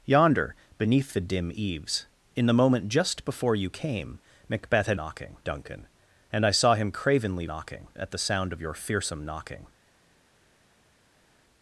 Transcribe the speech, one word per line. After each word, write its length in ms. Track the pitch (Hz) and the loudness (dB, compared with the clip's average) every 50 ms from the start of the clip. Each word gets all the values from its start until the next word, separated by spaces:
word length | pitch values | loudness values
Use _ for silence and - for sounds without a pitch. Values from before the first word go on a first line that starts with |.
| _ | _
Yonder, 500 | - 135 143 165 165 131 95 71 62 - _ _ _ - _ | 6 6 8 8 8 6 4 2 -2 -6 _ _ _ -4 _
beneath 340 | 110 104 123 139 135 - - | 2 4 4 4 2 2 -4
the 80 | 98 | -4
dim 300 | 90 87 95 92 87 85 - | -2 0 -2 -2 -2 -4 -6
eaves, 540 | - 104 98 85 76 73 - - - - _ _ _ _ _ _ | -4 -4 -4 -6 -6 -6 -6 -6 -6 -6 _ _ _ _ _ _
in 120 | 131 120 | 2 4
the 100 | 120 117 | 6 6
moment 300 | 120 127 135 127 120 - | 6 6 6 4 2 0
just 360 | 104 110 151 185 - - - - | 0 0 2 2 0 -4 -6 -6
before 320 | - 135 - 127 123 110 | -8 -6 -2 0 0 0
you 140 | 104 95 90 | 0 0 -4
came, 500 | - - - 156 123 95 69 62 69 - _ _ _ _ _ - | -6 -6 -6 -4 -4 -6 -6 -8 -12 -16 _ _ _ _ _ -6
Macbeth 380 | 117 110 - - 123 107 98 | -6 -6 -2 0 2 2 2
had 120 | 110 104 | 0 -2
knocking 420 | 90 78 78 - - - 50 - - _ | -2 -4 -10 -10 -12 -16 -16 -16 -10 _
Duncan, 420 | 87 76 71 - - 62 50 55 _ _ _ _ _ _ _ _ _ | -8 -8 -8 -10 -14 -16 -16 -16 _ _ _ _ _ _ _ _ _
and 160 | - 107 107 | -2 0 2
I 60 | 104 | 2
saw 220 | 98 - - 120 117 | 2 4 4 4 4
him 180 | 107 110 101 | 2 0 -4
cravenly 540 | - - - 139 139 135 110 98 92 87 85 | -4 -2 0 2 2 2 2 -2 -4 -4 -6
knocking 420 | 80 78 78 - - - - - - _ | -6 -8 -10 -12 -12 -16 -16 -16 -18 _
at 140 | - 95 - | -12 -10 -8
the 80 | - 92 | -6 -6
sound 340 | - - 104 95 95 90 | -4 -2 -2 -2 -2 -4
of 80 | 87 78 | -6 -8
your 140 | 80 78 73 | -8 -10 -10
fearsome 500 | - - - 107 101 - - 87 76 76 | -10 -6 -4 -4 -2 -2 -4 -8 -8 -10
knocking. 420 | 76 78 78 - - - 50 50 - _ _ _ _ _ _ _ _ _ _ _ _ _ _ _ _ _ _ _ _ _ _ _ _ _ _ _ _ _ _ _ _ _ _ _ _ _ _ | -10 -10 -10 -12 -14 -16 -16 -18 -20 _ _ _ _ _ _ _ _ _ _ _ _ _ _ _ _ _ _ _ _ _ _ _ _ _ _ _ _ _ _ _ _ _ _ _ _ _ _